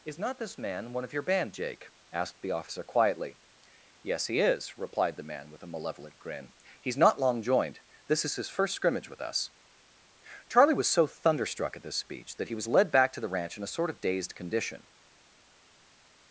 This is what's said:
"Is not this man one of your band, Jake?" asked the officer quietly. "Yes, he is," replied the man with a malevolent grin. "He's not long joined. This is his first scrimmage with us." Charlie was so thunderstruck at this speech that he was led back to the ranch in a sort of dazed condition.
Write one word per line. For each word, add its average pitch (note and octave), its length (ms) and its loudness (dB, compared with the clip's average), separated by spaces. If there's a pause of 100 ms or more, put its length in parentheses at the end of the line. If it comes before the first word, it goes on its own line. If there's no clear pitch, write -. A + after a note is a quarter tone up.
"Is D3+ 160 -8
not A#3+ 200 -6
this A3 180 -8
man G#2+ 360 -6
one B2+ 100 -2
of B2 100 -10
your D3 80 -2
band, D#3 320 0
Jake?" - 380 -8 (200)
asked F2 300 -4
the F#2+ 80 -4
officer E2+ 340 -4
quietly. E2+ 540 2 (640)
"Yes, F2 240 -2
he A#2 140 0
is," D#3 360 0
replied F#2 400 -2
the D#2 140 -10
man D2 220 -10
with D2+ 100 -18
a F#2 60 -12
malevolent D#2 500 -8
grin. C#2+ 380 -10 (260)
"He's B2 160 -4
not D#3+ 220 6
long B2 240 2
joined. G#2+ 380 2 (260)
This D#3 180 0
is D3 100 -4
his A2+ 140 -6
first F#3+ 240 0
scrimmage C3+ 360 0
with C#2 120 -12
us." - 300 -4 (1000)
Charlie C#4+ 240 10
was D#3+ 140 2
so E3 180 6
thunderstruck C3 680 0
at - 80 -14
this D#2 140 -6
speech - 400 -10
that F#2+ 120 -4
he A2+ 80 -4
was G#2+ 140 -4
led D#3+ 240 4
back C3 180 6
to B2 100 -10
the A2 80 -4
ranch F2 280 -4
in G#2 80 -6
a - 100 -8
sort E3 160 -2
of B2 80 -12
dazed F#2 380 -2
condition. G#2 500 -4 (1400)